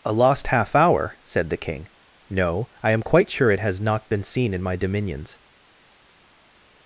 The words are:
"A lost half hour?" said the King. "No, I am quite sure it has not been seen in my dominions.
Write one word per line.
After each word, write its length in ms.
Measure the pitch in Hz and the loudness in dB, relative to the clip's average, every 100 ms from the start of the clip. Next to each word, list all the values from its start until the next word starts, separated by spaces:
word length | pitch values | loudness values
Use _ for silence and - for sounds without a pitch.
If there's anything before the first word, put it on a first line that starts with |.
"A 100 | 113 | -2
lost 340 | 110 127 143 - | 2 2 2 0
half 280 | 123 104 | 0 2
hour?" 420 | 143 170 110 - - | 4 4 4 0 -8
said 280 | - 95 82 | -4 -4 -2
the 100 | 82 | -4
King. 260 | - 71 90 _ _ _ _ | -6 -10 -12 _ _ _ _
"No, 420 | 95 90 87 117 - | -2 0 -2 -6 -4
I 80 | 110 | 0
am 140 | 110 | 0
quite 260 | - 160 214 | 4 2 2
sure 220 | - 120 | 2 2
it 80 | 98 | 2
has 200 | 107 92 | 0 -2
not 300 | 110 110 - | -2 -2 -2
been 140 | 104 | -4
seen 280 | - 127 123 | -2 -2 -2
in 120 | 92 | -2
my 120 | 92 | -4
dominions. 640 | 92 95 101 104 69 - - _ _ _ _ _ _ _ _ _ _ _ _ _ _ | -2 -2 -2 -4 -6 -10 -16 _ _ _ _ _ _ _ _ _ _ _ _ _ _